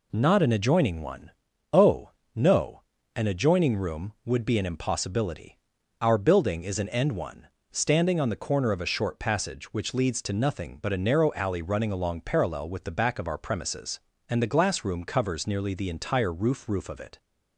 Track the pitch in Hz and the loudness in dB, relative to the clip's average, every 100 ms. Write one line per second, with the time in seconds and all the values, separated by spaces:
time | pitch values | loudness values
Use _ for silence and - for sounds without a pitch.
0 | _ 107 143 202 143 107 117 180 123 82 | _ 0 4 4 4 2 4 4 2 -2
1 | 71 65 76 _ _ _ _ 170 196 67 | -8 -10 -16 _ _ _ _ 6 6 4
2 | - _ _ 113 147 143 64 - _ _ | -6 _ _ 2 4 4 0 -12 _ _
3 | _ - 107 90 139 185 156 104 92 78 | _ -4 -2 2 2 4 2 2 -2 -4
4 | 101 - - 123 110 113 92 82 - 85 | -8 -10 -2 -2 2 0 0 -4 -4 -4
5 | 95 101 101 78 - _ _ _ _ _ | -2 -4 -4 -6 -16 _ _ _ _ _
6 | 117 110 104 196 117 82 90 101 92 120 | 2 4 6 4 4 -2 -4 -4 -2 0
7 | 147 98 69 - - _ _ - - 156 | -2 -2 -8 -12 -20 _ _ -6 2 2
8 | 175 175 131 - - 139 120 92 85 - | 2 0 0 -4 -2 0 2 0 -2 -2
9 | 104 - 113 104 - 69 - 110 - 123 | -4 -2 -2 -2 -4 -10 -8 -6 -4 0
10 | 131 117 - 101 135 - 73 64 101 95 | 0 0 -4 0 0 -2 -10 -6 -4 0
11 | 98 147 156 - 95 90 82 101 110 95 | 2 2 2 0 -4 -4 -2 -2 0 -2
12 | 87 82 - 165 107 76 80 92 - 85 | -2 -4 -2 0 0 -2 -6 -8 -6 -2
13 | 117 - 85 76 - 98 - 69 - - | -2 -2 -6 -8 -4 -6 -4 -10 -10 -14
14 | _ _ _ 120 117 143 190 185 101 87 | _ _ _ -2 2 2 2 0 -4 -4
15 | 87 131 101 80 - 101 101 92 95 82 | -2 -2 -2 -4 -4 -2 -2 -4 -4 -6
16 | - 131 101 82 110 139 - 98 - 71 | -2 0 0 0 -2 -2 -4 -4 -4 -12
17 | 65 - _ _ _ | -14 -18 _ _ _